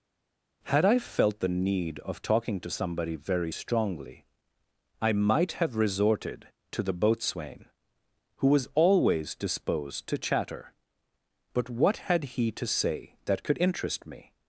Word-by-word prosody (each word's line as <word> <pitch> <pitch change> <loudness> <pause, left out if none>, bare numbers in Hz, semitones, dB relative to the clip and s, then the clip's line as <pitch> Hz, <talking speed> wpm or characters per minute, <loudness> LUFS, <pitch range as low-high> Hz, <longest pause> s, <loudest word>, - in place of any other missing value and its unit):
Had 145 +5 +3
I 220 +6 +7
felt 105 - 0
the 95 - +1
need 90 -3 -1
of - - -8
talking 110 -2 0
to - - -8
somebody 85 -2 -3
very 85 +2 -2
strongly, 85 - -3 0.8
I 110 0 +3
might 110 - +3
have 160 -10 -1
resorted 105 0 +1 0.2
to - - -2
the 95 -1 -2
boatswain, 110 +5 -1 0.7
who 135 - +2
was 140 -3 +4
always 160 - +4
disposed 70 -3 -3
to - - -2
chatter; - - -3 0.8
but 125 0 -1
what 130 - +2
had 170 -4 +3
he 120 -3 -1
to - - -5
say - - -1
that 100 - 0
could 145 - 0
interest 180 0 -1
me? - - -16
110 Hz, 140 wpm, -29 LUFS, 90-135 Hz, 0.8 s, I